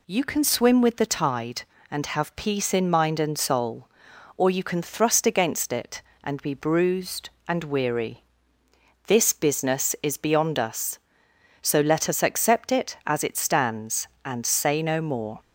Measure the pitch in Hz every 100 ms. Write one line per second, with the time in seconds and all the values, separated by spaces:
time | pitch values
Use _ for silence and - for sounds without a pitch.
0 | - 202 285 302 294 - 240 247 240 226
1 | 220 - 151 123 117 123 - _ - 147
2 | 143 151 151 - 214 202 - 185 185 165
3 | 156 156 156 147 - 131 120 120 - _
4 | - - - - 185 185 - 175 - -
5 | 233 - 233 208 175 - - 120 - -
6 | _ _ - 139 147 139 156 170 180 185
7 | 185 - - _ - 175 156 139 123 120
8 | 113 117 _ _ _ _ _ _ _ _
9 | - 214 - - 151 - 135 131 - -
10 | 151 - 156 151 160 139 113 - - -
11 | _ _ _ _ _ _ - 156 147 156
12 | - 156 156 - - 226 - 262 - -
13 | - 151 - - - 160 123 110 110 -
14 | - _ 139 123 117 - 151 151 160 160
15 | 160 123 107 107 _